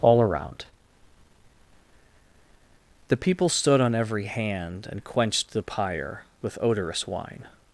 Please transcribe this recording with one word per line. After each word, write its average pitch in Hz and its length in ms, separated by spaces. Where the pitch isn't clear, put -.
All 120 180
around 80 460
The 127 80
people 180 320
stood 139 320
on 120 120
every 110 320
hand, 95 640
and 98 140
quenched - 500
The 110 80
pyre 87 640
with 104 220
odorous 101 420
wine. - 380